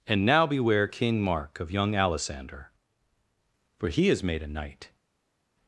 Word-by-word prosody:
And 100 -3 +2
now 160 +9 +6
beware 115 -8 +2
King 115 +1 -1
Mark 80 -7 -3
of 90 -2 -8
young 100 +2 0
Alisander, 85 -9 -3 1.1
for - - -3
he - - +2
is - - +2
made 80 -3 -3
a 75 - -11
knight. 75 -1 -11
95 Hz, 150 wpm, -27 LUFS, 80-110 Hz, 1.1 s, now